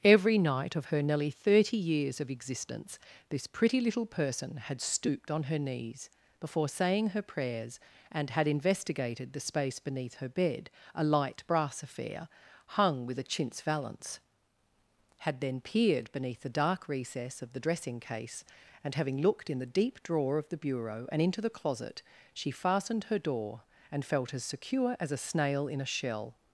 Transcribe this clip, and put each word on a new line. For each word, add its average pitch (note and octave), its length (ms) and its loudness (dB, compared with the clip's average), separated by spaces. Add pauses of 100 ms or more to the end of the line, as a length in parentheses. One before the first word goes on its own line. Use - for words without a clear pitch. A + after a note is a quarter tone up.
Every G#3 360 10
night C3+ 360 2
of D#3 100 0
her D3 180 2
nearly D3 260 2
thirty G#3 480 6
years D3+ 420 2
of C3+ 120 -4
existence A#2+ 680 -6 (320)
this C#3+ 160 -4
pretty - 380 2
little A#3 240 0
person C3+ 500 -4
had C3 240 -6
stooped - 500 -2
on D#3 140 -2
her D3 160 -2
knees, B2 500 -6 (300)
before D3+ 300 -2
saying G3 400 2
her G3+ 120 -2
prayers, A#2+ 600 -6 (300)
and D3 180 -2
had D3+ 180 2
investigated C#3 840 0
the D3 80 -8
space C#3 380 -2
beneath C3 380 -6
her C3 120 -8
bed, B2+ 400 0 (260)
a D3+ 80 -2
light D3 440 2
brass D#3 340 0
affair, - 460 -8 (400)
hung D3 400 2
with B2 140 -4
a - 20 -6
chintz - 380 -4
valance; D3 580 -4 (1000)
had C#3 200 -2
then C3 220 -2
peered G3 500 2
beneath B2+ 300 -4
the C#3 80 -8
dark D#3 400 0
recess B2+ 520 -6
of B2 120 -12
the C3 80 -8
dressing C3+ 400 -4
case, A#2+ 420 -10 (400)
and C#3 120 -6
having C3+ 280 -2
looked - 260 2
in B2+ 100 -2
the B2+ 80 -6
deep G3+ 360 0
drawer D3 360 0
of D3+ 100 -6
the E3+ 80 -6
bureau A#2+ 560 -4
and D#3 100 4
into F#3 180 2
the A3 80 -2
closet, - 540 -4 (300)
she - 180 -4
fastened G3 540 0
her G#3 140 0
door A2+ 420 -4 (320)
and C#3+ 120 -2
felt C3+ 300 0
as B2 80 -4
secure B3 560 -2
as D3 140 -2
a C3+ 40 -2
snail C#3+ 520 0
in C#3 120 -4
a C3+ 60 -4
shell. A2+ 480 -6 (180)